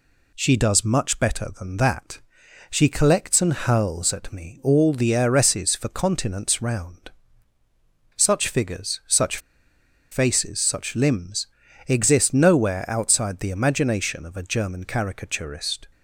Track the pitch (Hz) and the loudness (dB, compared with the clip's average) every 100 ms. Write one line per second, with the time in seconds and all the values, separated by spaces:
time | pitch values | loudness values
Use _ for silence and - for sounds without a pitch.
0 | _ _ _ - - 120 113 101 107 131 | _ _ _ -4 0 2 4 2 2 0
1 | - - 117 - - - 92 95 127 110 | 0 -2 -2 -2 -8 -10 -10 0 0 0
2 | _ - - _ - - - - 147 - | _ -20 -20 _ -20 -20 -10 2 2 4
3 | 147 185 - - 180 143 - 117 101 82 | 4 4 2 0 2 0 0 2 0 -2
4 | 90 - - 92 82 123 131 143 160 131 | -4 -4 -10 -12 -14 -4 2 4 4 2
5 | 117 117 123 135 127 101 90 - - - | 2 2 4 4 2 0 -4 -4 -6 -2
6 | 190 180 107 95 107 - 117 113 87 85 | 0 0 -4 -6 -4 -2 -2 -4 -6 -16
7 | - - _ _ _ _ _ _ _ _ | -20 -20 _ _ _ _ _ _ _ _
8 | _ - - 202 - 131 95 87 98 - | _ -2 0 2 0 -2 -2 -6 -8 -10
9 | - - - - _ _ _ _ _ _ | -2 0 0 -2 _ _ _ _ _ _
10 | _ - 131 - - - - - - 110 | _ 0 2 0 -2 -4 -4 -4 -6 0
11 | 143 107 87 104 - _ _ - - 127 | 2 0 -4 -8 -10 _ _ -18 -2 0
12 | - 143 - 131 175 160 107 92 - 113 | 4 4 4 4 6 6 2 -2 -4 -4
13 | 107 - 107 92 98 92 131 139 135 107 | 2 2 0 -4 -6 0 0 2 0 0
14 | - - 80 95 90 120 101 92 92 123 | -2 -8 -12 -12 -4 -4 -4 -6 -6 -4
15 | 101 - - - 78 73 - - - _ | -4 -6 -10 -8 -8 -8 -8 -8 -12 _